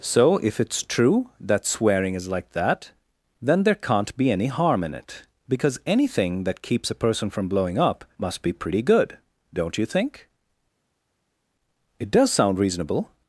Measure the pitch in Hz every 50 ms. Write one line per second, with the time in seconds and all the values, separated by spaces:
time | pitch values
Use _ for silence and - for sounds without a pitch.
0 | - - - 120 123 156 196 - - 107 - - 113 - - - - - - -
1 | 117 131 196 247 254 - _ _ - 98 104 98 - - - - 110 107 98 95
2 | 95 95 92 92 90 92 95 90 - _ _ 85 87 117 180 - - - _ _
3 | _ _ _ _ _ _ _ _ 120 127 160 190 196 214 202 - - - 120 101
4 | 104 - - - 127 131 104 90 104 135 127 117 170 170 131 98 87 78 69 62
5 | - - - - - _ _ _ _ - 131 127 - 147 127 - _ 156 196 247
6 | 294 262 - - 98 87 90 95 92 - - - - - 135 117 - - - _
7 | - 113 107 - 113 101 - 107 98 90 98 98 95 90 87 120 175 131 90 _
8 | - _ _ - 104 90 - - - - - _ - 85 82 104 117 202 220 220
9 | 127 - - _ _ _ _ _ _ _ - 87 82 82 - - 110 - - 180
10 | 226 294 - - - _ _ _ _ _ _ _ _ _ _ _ _ _ _ _
11 | _ _ _ _ _ _ _ _ _ _ _ _ _ _ _ _ _ _ _ _
12 | - 101 - 240 269 247 - - 110 98 95 92 101 98 90 85 82 76 90 139
13 | 226 - _ _ _